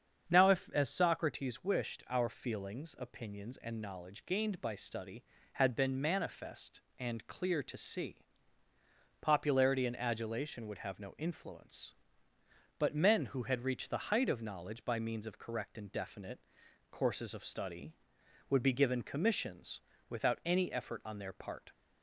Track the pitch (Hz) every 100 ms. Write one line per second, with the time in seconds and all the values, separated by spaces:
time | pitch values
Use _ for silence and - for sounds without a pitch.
0 | _ _ - 175 190 185 - 147 139 -
1 | 175 165 156 - 135 117 185 175 110 -
2 | - 127 117 - 123 107 98 113 160 -
3 | 131 - 110 101 104 131 117 113 107 92
4 | 90 101 - 196 220 180 117 104 - 107
5 | 95 107 _ - _ - 131 120 135 131
6 | 147 190 170 - 87 - - - _ _
7 | 123 117 - - 185 165 - - - -
8 | 127 - _ _ _ _ _ _ _ _
9 | _ _ - 147 147 131 131 131 123 120
10 | 123 113 113 113 151 - 110 101 101 95
11 | 98 - 160 160 - 85 - - - -
12 | _ _ _ _ _ - _ _ 147 147
13 | 180 220 127 131 113 123 127 127 - 117
14 | - 226 233 117 110 95 90 110 - 113
15 | 113 113 107 - - 117 98 - 101 113
16 | 95 - 95 123 _ _ - _ _ -
17 | 127 - 113 107 - - 95 85 160 -
18 | _ _ _ - _ 135 127 123 131 123
19 | - 143 208 - - 87 - - _ _
20 | _ 113 127 123 165 180 185 127 - 117
21 | 110 104 98 - - 82 - _ _ _